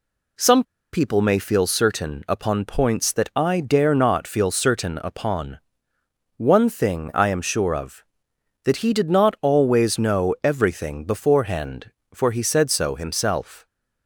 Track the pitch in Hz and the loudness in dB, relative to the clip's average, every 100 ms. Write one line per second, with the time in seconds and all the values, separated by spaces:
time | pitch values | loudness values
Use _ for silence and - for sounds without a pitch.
0 | _ _ _ - - 254 - _ _ - | _ _ _ 0 4 4 2 _ _ -4
1 | 135 104 104 98 - 101 90 - 110 - | 0 2 2 0 0 0 0 2 0 0
2 | 80 71 - 95 110 101 98 - 127 110 | -8 -10 -6 -6 -2 -4 -2 0 0 0
3 | - - 110 - 165 180 139 143 151 139 | -2 -2 -2 -2 -2 -2 2 2 4 4
4 | 127 87 - 110 95 - 131 117 92 78 | 2 2 -2 -2 0 0 0 0 -4 -6
5 | 90 - 110 90 71 67 _ _ _ _ | -10 -6 -4 -4 -6 -14 _ _ _ _
6 | _ _ _ _ 135 202 233 - 113 82 | _ _ _ _ 4 4 4 0 -2 -2
7 | 78 - 101 90 - 113 92 76 65 - | -4 0 0 0 -4 -2 -2 -2 -6 -18
8 | _ _ _ _ _ _ - 139 226 214 | _ _ _ _ _ _ -4 -2 0 0
9 | 160 185 214 - 143 147 131 120 117 - | 2 2 2 2 0 2 4 4 2 0
10 | 110 101 92 90 139 143 101 - 78 73 | 0 0 0 0 -2 2 0 0 -8 -8
11 | 78 107 147 143 110 85 71 64 - _ | -6 -2 2 2 2 -4 -6 -12 -18 _
12 | _ - 127 113 113 156 151 - 76 69 | _ -2 -2 0 -2 0 0 0 -2 -4
13 | 82 - 113 85 - - _ _ _ _ | -6 -4 -2 -2 -6 -20 _ _ _ _